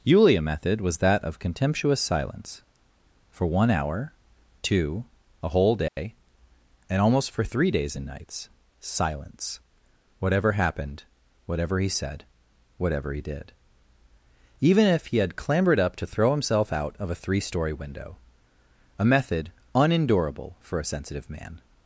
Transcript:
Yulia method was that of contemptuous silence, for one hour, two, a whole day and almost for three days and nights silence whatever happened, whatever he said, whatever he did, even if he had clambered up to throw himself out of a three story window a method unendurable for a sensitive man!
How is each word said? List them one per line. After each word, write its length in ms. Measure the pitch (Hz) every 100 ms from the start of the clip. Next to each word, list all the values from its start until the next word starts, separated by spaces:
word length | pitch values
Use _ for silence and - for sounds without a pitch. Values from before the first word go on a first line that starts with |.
Yulia 380 | 120 190 214 92
method 400 | 76 76 87 110
was 160 | 92 82
that 260 | 95 101
of 140 | - -
contemptuous 640 | 90 85 139 151 143 139
silence, 640 | - 80 67 - - - _ _ _ _ _ _ _
for 160 | -
one 240 | 87 87 117
hour, 460 | 87 73 87 147 _ _ _ _ _
two, 420 | - 98 76 90 123 _ _ _
a 60 | 82
whole 260 | 90 98
day 400 | 113 78 - 95 _ _ _ _ _ _ _ _
and 120 | 95
almost 300 | 104 131 -
for 120 | -
three 280 | 107 117 180
days 240 | 87 71
and 100 | 71
nights 440 | 67 69 - - - _ _ _
silence 800 | - - 80 73 71 - - - _ _ _ _ _ _
whatever 320 | 95 95 107
happened, 520 | 101 87 - 71 73 _ _ _ _ -
whatever 320 | 85 85 95
he 100 | 95
said, 360 | - 69 73 - _ _ _ _ _
whatever 340 | 90 73 71
he 80 | 73
did, 320 | 76 73 - _ _ _ _ _ _ _ _ _ _ _
even 260 | 143 190
if 220 | 214 165 -
he 100 | 113
had 180 | 95
clambered 440 | - - 156 185 131
up 160 | 90
to 120 | - -
throw 240 | - 113
himself 420 | 147 - 110 107
out 220 | 76 76 -
of 120 | 92
a 40 |
three 240 | 85 - 98
story 340 | - 87 80
window 440 | 73 73 67 - - - _ _ _ _ _ _ -
a 80 |
method 460 | 110 135 - 82 78 _ _
unendurable 840 | 123 151 170 143 98 76 69 67 -
for 180 | - 87
a 60 |
sensitive 440 | 76 78 71 73 -
man! 320 | 80 - 80 _ _